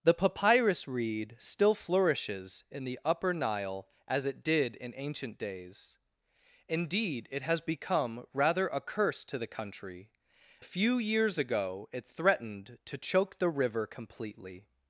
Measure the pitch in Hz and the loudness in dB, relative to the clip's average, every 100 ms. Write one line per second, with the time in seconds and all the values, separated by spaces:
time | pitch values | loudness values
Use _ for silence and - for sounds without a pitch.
0 | 165 170 185 - 202 240 226 175 - 127 | 6 4 2 4 4 6 6 2 -2 -2
1 | 113 110 107 117 - - 202 214 - 185 | 0 -2 -6 -8 -8 4 4 4 0 4
2 | 180 135 - 98 95 - - 143 131 127 | 4 2 -2 -6 -6 -10 -10 -8 -6 -4
3 | 151 170 185 175 123 104 98 95 - _ | -2 0 0 0 0 0 -4 -6 -10 _
4 | - 143 135 127 156 160 123 113 123 120 | -4 -2 -2 -4 0 2 2 -2 -12 -8
5 | 143 147 120 - 104 95 90 95 - - | -6 -6 -8 -6 -6 -6 -10 -12 -12 -16
6 | _ _ _ _ _ _ - 165 165 196 | _ _ _ _ _ _ -4 -2 0 0
7 | 220 123 - 135 135 165 - 160 - 175 | 0 -4 -4 -6 -2 -2 0 -4 0 0
8 | 123 113 - 135 147 170 185 139 - - | 0 -4 -6 2 4 4 0 -2 -4 0
9 | 196 - - 131 113 - 101 - 98 90 | 0 0 -6 -4 -4 -6 -8 -8 -10 -12
10 | 101 _ _ _ _ _ - 180 220 247 | -14 _ _ _ _ _ -8 0 2 2
11 | 214 220 220 160 127 110 95 95 107 127 | 2 2 2 0 0 0 0 -4 -8 -10
12 | - - 175 190 113 101 98 - - - | -10 0 2 2 -2 -10 -12 -14 -12 -8
13 | - 185 196 - 180 143 127 110 107 - | 0 2 0 0 0 2 2 2 -4 -8
14 | 113 - 110 104 92 92 _ _ | -14 -8 -10 -8 -14 -16 _ _